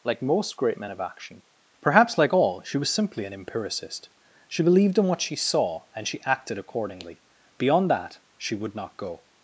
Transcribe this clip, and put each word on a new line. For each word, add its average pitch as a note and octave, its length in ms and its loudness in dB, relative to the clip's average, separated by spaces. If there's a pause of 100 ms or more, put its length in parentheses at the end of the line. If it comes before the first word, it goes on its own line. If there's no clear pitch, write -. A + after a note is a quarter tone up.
Like A#2 180 -2
most D#3+ 360 0
great A#2+ 220 0
men G2+ 120 -8
of F#2 100 -10
action - 420 -10 (400)
perhaps G#3 360 4
like D3 160 4
all G2+ 280 2
she - 160 -4
was C#3+ 120 -2
simply F#3+ 360 -2
an G2 80 -10
empiricist. G2 760 -8 (400)
She - 160 -2
believed F#3 340 6
in G3 100 4
what F3 140 0
she - 140 -6
saw, F#2 480 -2 (100)
and G#2+ 140 -8
she - 160 -8
acted B2+ 340 -2
accordingly; F#2 600 -8 (380)
beyond E3 320 4
that F#2 300 -2 (180)
she - 180 -6
would G#2 200 -8
not G2 200 -10
go. F2 280 -10 (200)